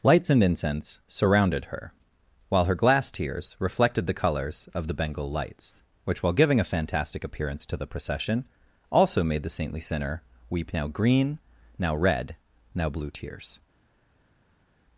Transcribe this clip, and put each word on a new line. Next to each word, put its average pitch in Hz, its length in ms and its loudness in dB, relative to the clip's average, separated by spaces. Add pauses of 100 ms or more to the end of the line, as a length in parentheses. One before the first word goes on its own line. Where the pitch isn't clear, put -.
Lights 165 260 6
and 131 140 6
incense 80 640 0
surrounded 95 580 4
her - 280 -12 (580)
while 90 140 4
her 92 100 2
glass 127 360 4
tears - 480 -6
reflected 98 480 0
the 92 60 -2
colors 73 600 -2
of 82 140 -4
the 80 60 -2
Bengal 73 380 -4
lights, - 520 -6 (200)
which, - 180 -4
while 87 120 2
giving 139 260 4
a 92 60 2
fantastic 78 580 -4
appearance 71 440 -6
to - 100 -6
the 76 100 -8
procession, 107 560 -4 (480)
also 175 320 4
made 78 200 0
the 73 60 -6
saintly 78 300 -4
sinner 73 420 -4 (280)
weep 87 240 -4
now 76 160 -2
green, 131 500 2 (400)
now 80 160 0
red, 76 400 0 (400)
now 82 140 0
blue 76 200 -6
tears. - 520 -14 (1400)